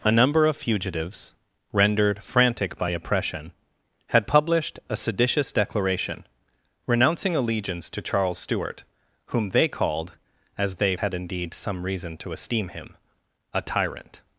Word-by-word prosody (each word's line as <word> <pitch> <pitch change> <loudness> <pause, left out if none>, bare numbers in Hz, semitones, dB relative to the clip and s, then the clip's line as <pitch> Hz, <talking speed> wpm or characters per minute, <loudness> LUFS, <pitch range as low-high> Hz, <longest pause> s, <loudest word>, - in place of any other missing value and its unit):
A 110 - +5
number 145 +7 +6
of 155 - +1
fugitives, 95 -5 -3 0.4
rendered 105 0 +3
frantic 125 -6 +3
by 90 - -2
oppression, 85 -1 -2 0.6
had 115 -3 +4
published 155 +2 +3
a - - -2
seditious 125 +6 +2
declaration, 95 -4 -1 0.6
renouncing 160 +9 +3
allegiance 105 - -2
to - - -6
Charles 95 -2 0
Stuart, - - -3 0.4
whom 110 -5 -1
they - - +5
called, 80 +2 -3 0.4
as 100 -2 -1
they, 95 +1 +2
had 100 0 -2
indeed 90 -1 -5
some 90 -4 -2
reason 90 -3 -4
to 75 - -8
esteem 110 -6 -2
him, - - -12 0.6
a - - +2
tyrant. - - -3
100 Hz, 135 wpm, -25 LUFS, 90-120 Hz, 0.6 s, number